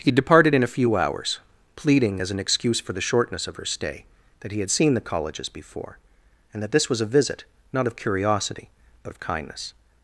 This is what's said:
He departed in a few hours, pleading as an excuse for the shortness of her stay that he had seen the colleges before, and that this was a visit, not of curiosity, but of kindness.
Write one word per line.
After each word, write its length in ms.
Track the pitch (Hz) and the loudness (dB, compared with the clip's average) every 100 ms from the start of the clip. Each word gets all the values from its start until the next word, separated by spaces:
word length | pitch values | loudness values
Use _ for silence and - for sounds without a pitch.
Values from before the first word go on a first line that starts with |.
He 60 | - | 4
departed 440 | 127 - 165 160 | 2 6 6 8
in 100 | 139 | 4
a 40 | 123 | 2
few 280 | - 120 | 0 0
hours, 440 | 101 73 50 - - _ _ _ - | 2 0 -4 -8 -8 _ _ _ -4
pleading 460 | 151 139 113 98 | 2 4 4 -2
as 120 | 92 | -4
an 80 | 98 | -4
excuse 400 | 92 - 120 113 | -4 -2 0 -2
for 100 | - | -4
the 100 | 95 | -8
shortness 460 | - 120 120 92 - | 0 0 0 -6 -10
of 80 | |
her 100 | - | -10
stay 400 | 82 - 85 67 _ _ _ _ | -8 -6 -8 -8 _ _ _ _
that 100 | 98 | -8
he 80 | 104 | -6
had 100 | 95 | -4
seen 240 | - 156 | 2 4
the 80 | 117 | 2
colleges 480 | - 87 76 - - | 0 -4 -4 -8 -12
before, 500 | 76 - 82 - - _ _ _ _ _ | -14 -14 -12 -12 -16 _ _ _ _ _
and 80 | 107 | -8
that 120 | 104 | 0
this 160 | 151 - | 0 2
was 120 | 113 | -2
a 40 | |
visit, 400 | 110 139 123 - - _ _ | 2 2 0 -6 -16 _ _
not 140 | 131 120 | -2 -2
of 80 | |
curiosity, 760 | - 117 95 104 104 - - - _ _ _ | -4 -4 0 0 0 -2 -10 -16 _ _ _
but 60 | - | -18
of 80 | - | -12
kindness. 520 | - 80 73 - - _ _ _ | -8 -6 -8 -14 -16 _ _ _